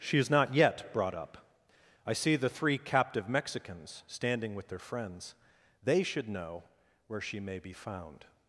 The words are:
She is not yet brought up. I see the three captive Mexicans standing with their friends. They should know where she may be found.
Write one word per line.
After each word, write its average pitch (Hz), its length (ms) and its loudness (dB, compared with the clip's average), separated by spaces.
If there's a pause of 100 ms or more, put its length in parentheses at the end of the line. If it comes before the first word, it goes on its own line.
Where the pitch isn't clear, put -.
She - 140 2
is 127 140 4
not 135 240 6
yet 143 380 4
brought 95 200 2
up. 82 240 -8 (680)
I 113 60 0
see 156 220 4
the 127 140 2
three 143 300 0
captive 120 500 2
Mexicans 117 800 -6
standing 113 480 -2
with 98 120 -8
their 92 120 -8
friends. 101 560 -8 (480)
They 170 200 4
should 139 220 -4
know 85 380 -6 (420)
where 107 140 -6
she - 180 -8
may 98 200 -6
be 92 160 -12
found. 87 500 -10 (240)